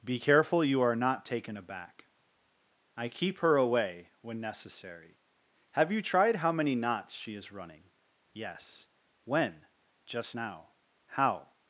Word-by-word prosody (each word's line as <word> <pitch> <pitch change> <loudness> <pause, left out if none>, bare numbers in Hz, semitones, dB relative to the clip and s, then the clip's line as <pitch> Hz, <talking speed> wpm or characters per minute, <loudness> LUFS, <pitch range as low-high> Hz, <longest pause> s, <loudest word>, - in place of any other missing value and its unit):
"Be 125 -1 -3
careful 155 +6 +5
you 135 -3 +3
are 120 -1 +4
not 130 +3 0
taken 115 -3 -6
aback." 95 -3 -14 0.9
"I 120 0 -5
keep 180 +11 -3
her 165 -3 +5
away 120 - +1
when 115 0 -9
necessary." 90 -6 -11 0.5
"Have 155 +7 +3
you 220 0 0
tried 200 +4 +4
how 165 -1 +2
many 150 -5 +1
knots 120 0 -2
she 110 -2 -9
is 100 0 -14
running?" 90 -2 -16 0.4
"Yes." - - -12 0.4
"When?" 80 - -1 0.4
"Just 120 0 -6
now." 115 -3 -9 0.3
"How?" - - 0
120 Hz, 140 wpm, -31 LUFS, 105-155 Hz, 0.9 s, careful